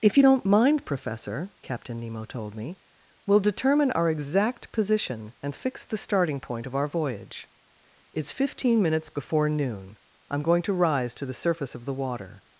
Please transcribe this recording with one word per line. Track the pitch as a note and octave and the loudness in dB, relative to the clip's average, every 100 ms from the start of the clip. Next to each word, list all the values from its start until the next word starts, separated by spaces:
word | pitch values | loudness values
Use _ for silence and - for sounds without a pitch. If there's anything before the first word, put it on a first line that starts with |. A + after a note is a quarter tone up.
"If | G#3+ C#4 | 6 8
you | |
don't | C4+ C4+ | 6 6
mind, | G3 G3+ B3+ D4+ | 4 4 6 2
professor," | - - - A2 - A2+ G3 _ | -2 -6 -4 -6 -6 -6 -6 _
Captain | - A#2+ - A#2 | -8 -8 -6 -8
Nemo | A#2 A2+ | -6 -8
told | A2 A#2+ G#2+ | -8 -8 -8
me, | G#2+ B2 F#3+ _ _ _ _ | -8 -10 -10 _ _ _ _
"we'll | - G#3 | 2 4
determine | G3+ G3+ C4 D4 C#4 | 4 2 2 4 2
our | - E3+ | 2 0
exact | D#3+ C#3+ F3+ G#3+ - - | 0 0 0 0 -4 -6
position | - G3 G#3+ - A2 G#2+ - | -2 0 0 -2 -8 -10 -8
and | C#3+ | -8
fix | - B3+ - | -4 -6 -6
the | - G#3+ | -8 -8
starting | - G3 E3+ C#3 | 0 2 2 -2
point | - A#2 A#2+ | -4 -6 -4
of | C3+ | -2
our | C#3+ | -2
voyage. | E3+ D3 G#2 G#2+ - - _ _ _ _ _ _ | -2 -2 -4 -10 -14 -16 _ _ _ _ _ _
It's | D#3+ D3 | -6 -6
fifteen | - C#4 - B3 A#3 | -2 -4 0 2 4
minutes | F3 D#3 D#3 | 4 0 -2
before | - - D#3 D3+ | -10 -2 0 2
noon. | D3+ C3+ G2+ F#2+ G#2+ _ _ _ | 0 -2 -4 -10 -18 _ _ _
I'm | C#3+ | -4
going | D#3 F3 | 2 2
to | E3+ | 2
rise | F#3 E3+ C#3+ B2 - | 0 2 2 -2 -4
to | C3 | -6
the | |
surface | B2+ E3+ E3 C#3 | -2 -2 -2 -4
of | C3+ A#2+ | -6 -6
the | |
water." | C3+ C3+ A#2+ F#2+ G2 _ | -4 -4 -4 -8 -16 _